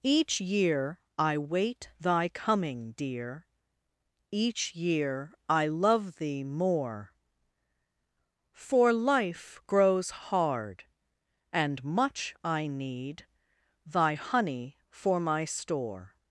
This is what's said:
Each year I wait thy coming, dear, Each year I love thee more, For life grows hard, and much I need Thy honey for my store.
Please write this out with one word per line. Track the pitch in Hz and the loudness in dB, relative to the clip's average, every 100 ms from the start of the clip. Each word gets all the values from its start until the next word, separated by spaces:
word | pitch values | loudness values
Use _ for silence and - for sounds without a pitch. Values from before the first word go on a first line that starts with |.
Each | 262 302 311 - | 2 2 2 -2
year | 185 202 180 143 139 175 _ | -2 2 2 2 -2 -6 _
I | - 156 151 | -2 0 0
wait | 147 175 220 247 - _ | -2 0 -2 -4 -16 _
thy | 180 170 170 | 0 2 0
coming, | - - 214 165 123 113 | -2 0 2 0 -6 -10
dear, | 113 139 123 120 143 _ _ _ _ _ _ _ _ _ | -8 -6 -6 -8 -10 _ _ _ _ _ _ _ _ _
Each | 208 233 - - | -2 -2 -2 -8
year | 165 170 160 143 135 147 - - | -4 0 0 0 -4 -8 -14 0
I | 160 156 | 2 2
love | 160 202 226 196 | 4 4 4 0
thee | - 151 139 | -6 -4 -4
more, | 135 147 185 170 123 104 101 _ _ _ _ _ _ _ _ _ _ _ _ _ _ | -4 0 2 2 0 -6 -12 _ _ _ _ _ _ _ _ _ _ _ _ _ _
For | - - 262 240 | -20 0 4 6
life | 233 247 277 190 170 - - - | 4 2 2 0 -6 -16 -20 0
grows | 196 196 185 185 | 6 6 4 -2
hard, | - - 185 160 123 107 92 - _ _ _ _ _ _ | -12 -2 0 2 0 -6 -12 -20 _ _ _ _ _ _
and | 170 147 135 | 0 0 0
much | 135 185 269 - - - | -2 0 0 -2 -10 -6
I | 170 156 | -2 -2
need | 151 139 135 123 131 147 - _ _ _ _ _ | -2 -6 -6 -8 -10 -12 -18 _ _ _ _ _
Thy | - 180 156 | -4 2 2
honey | 151 - 254 190 127 123 _ _ | 0 0 0 0 -4 -10 _ _
for | - 202 180 | -4 0 2
my | 165 156 | 2 0
store. | 160 - - 151 117 95 92 _ _ | -2 -6 -4 -4 -4 -8 -14 _ _